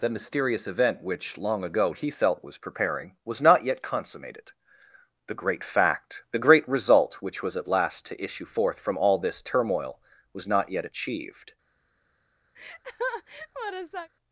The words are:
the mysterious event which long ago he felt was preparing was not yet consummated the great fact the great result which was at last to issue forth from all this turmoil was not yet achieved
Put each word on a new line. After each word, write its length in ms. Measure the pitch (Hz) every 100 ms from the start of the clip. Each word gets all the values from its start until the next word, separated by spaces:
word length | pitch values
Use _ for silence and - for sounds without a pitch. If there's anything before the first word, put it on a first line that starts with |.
the 80 | 120
mysterious 560 | 107 - 143 131 110
event 380 | - 90 123 95
which 340 | 90 87 - -
long 260 | 101 107
ago 300 | 90 98 95
he 160 | 80 147
felt 340 | - 98 87
was 140 | 73 -
preparing 600 | 90 - 95 71 87 _
was 160 | - 113
not 240 | 151 180
yet 200 | 120 127
consummated 680 | - 123 85 78 67 - - _ _ _ _ - _ _ -
the 80 |
great 280 | - 90 92
fact 640 | - 104 87 78 _ - _
the 60 | 117
great 280 | 123 160 -
result 500 | 131 110 104 - -
which 260 | 98 -
was 120 | 95
at 140 | 85 -
last 380 | 92 82 - -
to 180 | -
issue 220 | 95 - 87
forth 340 | - 98 -
from 160 | - 92
all 220 | 98 95
this 240 | 90 -
turmoil 580 | - 127 113 87 65 - _ _ _
was 160 | 98 95
not 240 | 101 -
yet 140 | 92 -
achieved 680 | - - 104 53 - - _ _ _ _ _ _ _ _ _ _ - - - 523 - 508 453 _ - 622 554 427 370 349 381 330 _ _